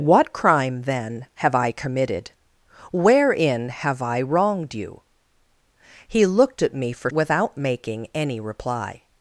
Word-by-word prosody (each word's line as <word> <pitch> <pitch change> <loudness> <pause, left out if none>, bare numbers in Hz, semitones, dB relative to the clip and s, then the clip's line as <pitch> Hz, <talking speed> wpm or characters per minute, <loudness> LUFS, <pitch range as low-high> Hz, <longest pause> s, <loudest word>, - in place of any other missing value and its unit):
What 180 - +5
crime, 130 -5 +2
then, 125 -2 -5
have - - +1
I 120 -2 +2
committed? 130 -2 -4 0.6
Wherein 175 - +4
have 130 +1 -4
I 120 0 -2
wronged 170 +3 0
you?" 105 -4 -11 1.0
He 220 -2 +4
looked 255 +8 +3
at - - +1
me 125 -3 -4
for 125 0 -5
without 155 -1 0
making 120 -5 -5
any 145 -7 -3
reply. 110 0 -7
130 Hz, 130 wpm, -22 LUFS, 120-160 Hz, 1.0 s, What